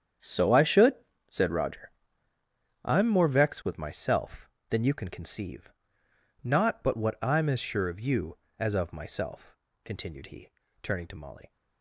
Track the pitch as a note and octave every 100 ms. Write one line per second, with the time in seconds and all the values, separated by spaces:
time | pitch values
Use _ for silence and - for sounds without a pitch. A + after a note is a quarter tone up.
0 | _ _ - - F2+ B2 D3+ - A#3+ -
1 | _ _ _ - F2 E2 C#2 - - _
2 | _ _ _ _ _ _ _ _ - D3+
3 | A#3 G3+ E3 C3+ D3 - G2 E2+ D2+ -
4 | - G2+ - - - _ _ A2+ B2 C#3+
5 | F#2 - E2+ - F#2 A#1+ - _ _ _
6 | _ _ _ _ A#2+ D3 A3 - C3 A2+
7 | A2 - A#2 D3+ D#3 B2+ - G#2+ F2+ F2
8 | B2 B2 D#2+ - _ _ A2 G2+ E2+ D2+
9 | D#2 - E2 - - _ _ _ - G2
10 | F#2 C#2+ - - - _ _ _ - F#2
11 | E2+ D#2+ C#2+ A1+ - _ _ _